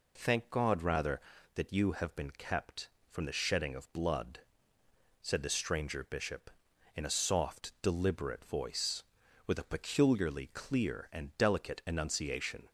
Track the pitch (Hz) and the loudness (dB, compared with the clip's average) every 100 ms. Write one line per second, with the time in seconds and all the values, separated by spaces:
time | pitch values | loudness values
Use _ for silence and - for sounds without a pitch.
0 | _ - - 117 - 123 117 92 85 80 | _ -4 2 2 2 2 4 4 4 4
1 | 73 67 - - - - 78 95 101 87 | 2 -2 -6 -20 -8 -6 0 2 2 2
2 | 85 - 71 - - 82 - - - _ | -4 -4 -8 -8 -4 -4 -4 -12 -14 _
3 | _ - 73 - - 92 76 64 - 82 | _ -4 -4 -2 0 0 0 -6 -8 -2
4 | 85 69 62 - _ _ _ _ _ _ | 0 0 -4 -14 _ _ _ _ _ _
5 | _ _ - 82 71 - - 82 73 69 | _ _ -2 -2 0 -2 0 -2 -2 -6
6 | 67 69 - - - - _ _ - - | -6 -6 -6 -10 -14 -20 _ _ -14 -8
7 | 76 - - 92 71 - - _ 101 85 | -2 -2 2 2 2 -4 -16 _ 0 2
8 | 95 82 69 58 - 76 64 - - - | 2 0 -6 -6 -4 -4 -4 -4 -4 -4
9 | - _ _ - - 90 - - - - | -10 _ _ -14 -2 -2 -2 -6 -2 4
10 | 139 117 82 71 65 - - 135 92 55 | 6 6 2 -2 -8 -12 -2 0 0 -2
11 | - 80 71 - 107 92 - 71 - 82 | -8 -8 -8 2 4 4 -2 -8 -2 -2
12 | 76 - 73 64 - - - | 0 -2 -2 -2 -4 -8 -16